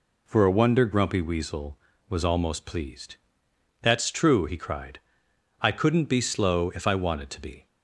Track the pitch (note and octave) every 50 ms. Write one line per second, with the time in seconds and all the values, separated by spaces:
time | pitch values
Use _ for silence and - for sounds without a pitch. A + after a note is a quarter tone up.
0 | _ _ _ _ _ _ - A2+ G2+ F#2+ F#2 G#2 A#2 A#2+ A#2+ B2 B2+ G#2 G2 G#2
1 | G2 F2 G2 F#2+ E2 D#2+ E2+ D#2+ D2+ - - D2+ D2 D2 D2+ _ _ _ _ _
2 | _ _ G2 E2 E2+ E2+ E2+ F2 E2+ D#2+ D#2+ - _ - - F2 D2 C2 B1 -
3 | - - - _ _ _ _ _ _ _ _ _ _ _ _ _ - A#2 A2+ -
4 | - - - - - D#3+ C3+ G#2 D#2+ D2 F2+ E2 - - D#2 C#2+ C#2 C2+ C#2 -
5 | _ _ _ _ _ _ _ _ _ _ _ _ - A2 G#2 - - D#3 D#3 F3
6 | D3 - C3 B2+ A#2 - - - G#2 F#2 F2+ F2 F2 F2+ - - - G#2+ G2 F#2+
7 | F2+ E2+ D#2+ C#2+ C#2 C#2 - - C#2 C2 - - _ _ _ _